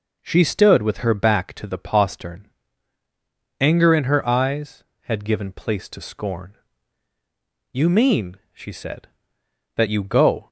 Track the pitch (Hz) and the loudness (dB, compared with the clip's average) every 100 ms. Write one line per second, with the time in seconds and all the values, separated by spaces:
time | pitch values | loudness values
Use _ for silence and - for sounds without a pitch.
0 | _ _ - 170 175 - 208 147 107 - | _ _ -2 2 2 4 6 6 2 -2
1 | 117 101 113 101 - - 101 104 - 107 | -2 2 2 0 -2 -12 -8 -8 0 2
2 | 98 - 87 92 - _ _ _ _ _ | 2 -2 -14 -14 -20 _ _ _ _ _
3 | _ _ _ _ _ _ 139 170 170 160 | _ _ _ _ _ _ 0 4 4 4
4 | 131 143 120 123 131 147 147 - _ _ | 2 0 0 0 0 -4 -8 -16 _ _
5 | - 107 104 104 98 - - 104 - - | -6 -6 -2 -4 -4 -8 -6 -6 -6 -16
6 | - - 104 87 92 _ _ _ _ _ | -16 -8 -6 -6 -12 _ _ _ _ _
7 | _ _ _ _ _ _ _ 123 165 185 | _ _ _ _ _ _ _ -2 2 2
8 | 269 156 90 95 _ - - - - - | 2 0 -4 -12 _ -16 -14 -12 -12 -12
9 | _ _ _ _ _ _ _ - 107 104 | _ _ _ _ _ _ _ -2 0 0
10 | 98 123 147 80 - | 0 2 2 0 -8